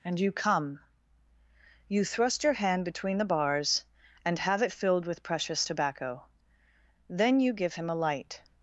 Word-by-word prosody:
And 175 0 -3
you 195 +1 +2
come. 160 -9 0 1.1
You 200 0 +1
thrust 240 +7 +1
your 300 -1 +5
hand 185 -6 0
between 195 +3 -3
the 215 - +1
bars 145 - +2 0.4
and 170 -1 0
have 195 +6 +1
it - - +1
filled 180 -3 +1
with 170 -1 -6
precious 160 -2 0
tobacco. 135 -6 -3 0.8
Then 225 +9 +4
you 255 -1 +3
give 180 -6 -2
him 165 -1 -6
a - - -1
light. 155 -4 -3
175 Hz, 160 wpm, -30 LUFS, 160-200 Hz, 1.1 s, your